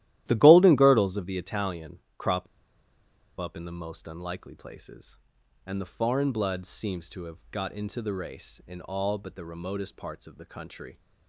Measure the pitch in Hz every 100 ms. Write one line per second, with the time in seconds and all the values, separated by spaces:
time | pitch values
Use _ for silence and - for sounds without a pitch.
0 | _ _ - 113 143 170 185 139 139 123
1 | 98 95 90 92 - 104 101 85 80 87
2 | _ _ - 90 _ _ _ _ _ _
3 | _ _ _ - 87 85 85 87 82 80
4 | 82 82 87 90 - - - 55 - 58
5 | - - _ _ _ _ 92 98 90 _
6 | 113 131 143 110 98 92 90 - 107 90
7 | - 98 85 80 - 104 95 101 104 -
8 | 107 95 80 67 - - - 90 - 95
9 | 98 104 98 - 82 82 87 101 95 -
10 | 85 78 - 71 92 - 80 - 65 -
11 | _ _